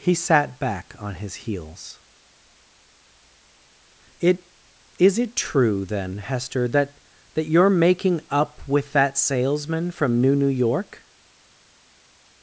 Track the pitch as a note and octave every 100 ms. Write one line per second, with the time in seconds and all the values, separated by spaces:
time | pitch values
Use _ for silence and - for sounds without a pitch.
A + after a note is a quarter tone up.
0 | - F3 - D#3 C#3+ B2+ C3 F#2+ - -
1 | G#2 F2+ G2+ - - F#2+ D#2 F2 - -
2 | _ _ _ _ _ _ _ _ _ _
3 | _ _ _ _ _ _ _ _ _ _
4 | _ _ F3 F#3 _ _ _ _ _ -
5 | F#3 F#3+ A#3+ - - C#3+ A#2 G2 F#2 G2+
6 | F#2 G2 G2+ B2+ - C3 B2 C#3+ C#3+ -
7 | _ _ _ - D#3+ D#3+ G3 F#3 E3+ F3+
8 | F#3+ E3+ - C#3+ - - C3+ C#3 C3+ C#3+
9 | C#3 - - C3 C3 D3 D3 E3 F3 -
10 | C3+ A#2+ C3 C#3+ C#3 C3 A#2+ C#3+ G#3 -
11 | _ _ _ _ _ _ _ _ _ _
12 | _ _ _ _